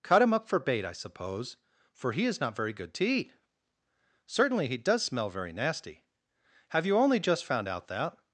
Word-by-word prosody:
Cut - - +7
him 245 -2 +6
up 225 0 +1
for 185 - +2
bait, 120 -10 -1
I - - -7
suppose, 95 +7 -8 0.3
for - - -3
he 215 +8 0
is 235 -6 -1
not 115 - -2
very 110 -1 -2
good 105 - -12
to 185 - 0
eat. 255 +5 +1 0.9
Certainly, 240 - +2
he 130 0 -3
does 215 - +2
smell 120 - -1
very 90 -3 -7
nasty. - - -4 0.7
Have 160 +2 +1
you 200 +2 +4
only 255 0 +6
just 175 -3 +1
found 110 -11 -1
out 90 -2 -6
that? - - -3
160 Hz, 200 wpm, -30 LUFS, -, 0.9 s, Cut